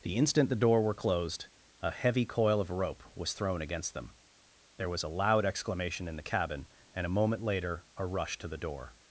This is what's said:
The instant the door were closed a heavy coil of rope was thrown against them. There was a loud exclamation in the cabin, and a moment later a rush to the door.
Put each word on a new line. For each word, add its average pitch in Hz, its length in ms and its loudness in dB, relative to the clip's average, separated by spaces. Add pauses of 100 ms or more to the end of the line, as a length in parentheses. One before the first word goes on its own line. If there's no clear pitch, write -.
The 92 140 -4
instant 143 340 4
the 131 60 0
door 113 260 6
were 107 120 2
closed 87 540 0 (340)
a 85 100 0
heavy 123 340 2
coil 107 360 2
of 87 80 -2
rope 90 340 -2 (120)
was 87 180 -6
thrown 95 280 -2
against 80 320 -6
them. 58 180 -10 (640)
There 92 120 -2
was 87 140 -2
a 80 40 -4
loud 101 380 4
exclamation 90 640 -2
in 80 80 -6
the 78 80 -8
cabin, 78 440 -2 (280)
and 90 100 -2
a 87 40 -2
moment 107 340 2
later 90 420 -2 (120)
a 95 80 -4
rush 90 340 -4
to - 80 -10
the 78 100 -6
door. 71 360 -8 (160)